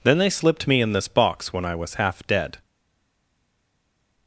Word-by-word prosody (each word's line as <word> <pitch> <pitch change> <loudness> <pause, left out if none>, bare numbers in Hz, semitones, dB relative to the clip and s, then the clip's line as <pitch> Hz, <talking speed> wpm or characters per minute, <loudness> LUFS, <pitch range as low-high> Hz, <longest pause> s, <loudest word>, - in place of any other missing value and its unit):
Then 130 +5 +5
they 195 +2 +3
slipped 165 -4 0
me 135 -3 +4
in 110 -2 0
this 95 0 -1
box 95 - +1
when 90 -1 -4
I 85 -1 -4
was 85 0 -8
half - - -2
dead. - - -2
115 Hz, 170 wpm, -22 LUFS, -, -, Then